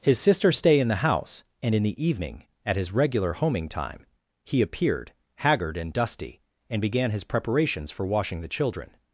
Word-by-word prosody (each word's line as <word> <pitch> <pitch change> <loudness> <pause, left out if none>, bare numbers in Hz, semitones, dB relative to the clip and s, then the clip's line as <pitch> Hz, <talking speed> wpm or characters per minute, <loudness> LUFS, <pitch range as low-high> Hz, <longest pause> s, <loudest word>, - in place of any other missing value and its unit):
His 135 -5 +6
sister 195 -1 +7
stay 155 -2 +6
in 130 - +1
the 110 - +1
house, 95 - 0 0.2
and 110 -2 +1
in 105 - +2
the 105 +6 -3
evening, 155 - -3 0.2
at 100 - 0
his 95 -1 -4
regular 115 - +1
homing 150 - -1
time, - - -8 0.4
he - - +1
appeared, - - -2 0.2
haggard 80 - +1
and 85 -1 -6
dusty, - - -3 0.3
and 110 - -3
began 125 +3 0
his 105 -4 -4
preparations 115 - -1
for 95 - -6
washing 100 -3 -2
the 80 - -10
children. - - -4
110 Hz, 185 wpm, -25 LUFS, 90-140 Hz, 0.4 s, sister